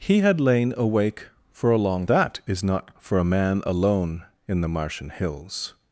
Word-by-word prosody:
He 205 +1 +4
had 200 -6 +4
lain 125 -2 +3
awake 110 -3 0 0.2
for 120 - 0
a 115 - +5
long 95 -4 0
that - - +3
is 95 0 -3
not 95 -1 -2
for - - -2
a 90 - +3
man 95 +2 +1
alone 90 -3 0 0.2
in 90 -4 -1
the 80 - -2
Martian 80 -2 -5
hills. - - -6
95 Hz, 185 wpm, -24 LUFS, 90-115 Hz, 0.2 s, a